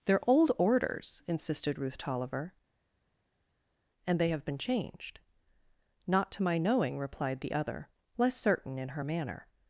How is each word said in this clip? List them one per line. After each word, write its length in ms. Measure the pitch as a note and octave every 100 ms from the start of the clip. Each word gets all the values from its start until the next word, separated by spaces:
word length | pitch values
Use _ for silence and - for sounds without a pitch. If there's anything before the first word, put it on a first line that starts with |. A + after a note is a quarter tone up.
"They're 240 | - G3 -
old 220 | C#4 D#4+ -
orders," 640 | F3+ B3+ - - - - -
insisted 500 | E3 - D3+ - C#3
Ruth 200 | C3+ -
Tolliver, 560 | - B2+ B2+ C3 E3+ _ _ _ _ _ _ _ _ _ _ _ _ _ _ _ -
"and 140 | E3+
they 100 | E3
have 140 | D#3
been 140 | D3+ C#3+
changed." 640 | - B3 - - - - _ _ _ _ _ _ _ _ -
"Not 260 | F#3+ -
to 100 | -
my 140 | F3+ E3+
knowing," 400 | F3 B3+ C3+ C#3
replied 420 | C#3 - C3+ C3
the 140 | -
other, 360 | D3+ D3 B2 - _ _ -
less 180 | B3 -
certain 420 | G#3+ F3+ C#3+ C3
in 120 | C3
her 140 | D3
manner. 440 | C#3 E3 C3 D#2+ - _